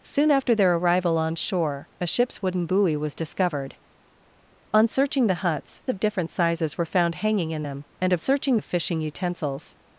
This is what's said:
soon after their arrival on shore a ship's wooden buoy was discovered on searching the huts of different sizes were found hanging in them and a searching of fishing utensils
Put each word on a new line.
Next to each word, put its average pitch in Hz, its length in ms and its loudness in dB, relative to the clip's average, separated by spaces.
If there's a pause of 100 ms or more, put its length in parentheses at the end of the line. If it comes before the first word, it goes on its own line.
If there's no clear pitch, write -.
soon 302 280 2
after 269 240 2
their 190 200 4
arrival 175 420 2
on 160 180 0
shore 151 540 -2 (100)
a 180 80 -2
ship's - 340 -2
wooden 180 240 0
buoy 185 320 2
was 147 160 -2
discovered 156 640 -4 (960)
on 220 140 4
searching 269 400 2
the 185 80 2
huts - 540 -4
of 208 100 -4
different 202 320 -2
sizes 170 460 0
were 170 80 0
found 170 320 0
hanging 208 340 0
in 156 140 -4
them 143 240 -6 (140)
and 180 120 2
a 175 60 4
searching 262 400 0
of 214 80 0
fishing 170 380 -2
utensils 156 760 -4 (240)